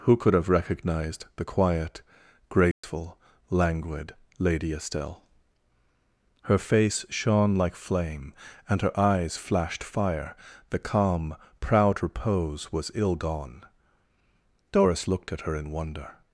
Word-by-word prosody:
Who 120 -2 +8
could 110 -3 +4
have 90 -1 +3
recognized 85 -2 0
the - - -6
quiet, 85 -4 0 0.5
graceful, 85 -2 +1 0.3
languid 80 -3 -1 0.2
Lady 85 -3 0
Estelle? 75 - -7 1.2
Her 100 - +4
face 110 +1 +3
shone 105 -2 +3
like 90 -2 +1
flame, 80 -6 -4 0.3
and - - +1
her - - 0
eyes 95 -5 +3
flashed - - -2
fire - - -3 0.4
the - - -1
calm, 85 -6 0 0.2
proud 105 -2 +4
repose 85 - -2
was - - -3
ill 100 -4 +1
gone. 75 -6 -6 1.1
Doris 95 -4 +4
looked 95 -1 -2
at - - -9
her 80 - -3
in 75 -1 -7
wonder. 75 -2 -8
85 Hz, 120 wpm, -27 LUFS, 80-95 Hz, 1.2 s, Who